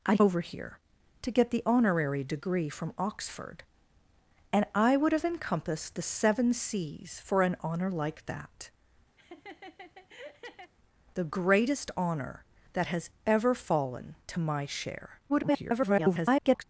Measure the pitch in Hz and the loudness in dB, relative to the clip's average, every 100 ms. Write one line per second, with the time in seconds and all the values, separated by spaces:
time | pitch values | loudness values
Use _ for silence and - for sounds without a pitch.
0 | - 202 202 175 - - - - _ _ | 4 6 6 4 -4 -10 -12 -14 _ _
1 | _ _ - 220 240 233 - 240 226 170 | _ _ -2 2 2 2 2 4 4 2
2 | 143 143 135 151 185 180 151 - 165 - | 0 -2 -4 -6 -2 -2 -2 -6 -8 -4
3 | 185 - - - - - - _ _ _ | -6 -6 -12 -10 -14 -16 -20 _ _ _
4 | _ _ _ _ _ 202 202 202 233 277 | _ _ _ _ _ 0 2 2 4 4
5 | 311 311 339 339 - 165 - 156 - - | 4 2 0 -4 -4 -4 -2 -6 -6 -10
6 | - - 220 214 240 240 - 202 156 165 | -8 2 2 4 0 0 -4 -4 -6 -10
7 | 165 - - 190 180 175 160 170 185 175 | -14 -16 0 2 4 0 -4 -2 -2 -2
8 | 151 156 - - 147 _ - _ _ _ | -4 -6 -10 -10 -12 _ -20 _ _ _
9 | _ _ _ 359 415 339 381 - 359 381 | _ _ _ -20 -18 -18 -20 -18 -20 -20
10 | 381 - 571 - 453 - 359 _ _ _ | -20 -18 -18 -16 -18 -18 -20 _ _ _
11 | _ - 160 196 180 196 240 285 - - | _ -6 -4 -2 4 4 4 -2 -4 -4
12 | 175 156 127 - _ _ - - 165 170 | -2 -2 -6 -10 _ _ -8 -4 -2 -2
13 | - _ - 220 240 247 - 160 135 123 | -6 _ 2 2 2 0 0 0 0 -6
14 | - 156 - 175 160 147 143 - - - | -12 -18 -8 -4 -2 -2 -4 -6 -8 -10
15 | - - _ 285 - 285 165 233 196 202 | -14 -20 _ 0 2 0 0 0 4 4
16 | 165 175 170 277 - 254 | 4 2 2 4 4 2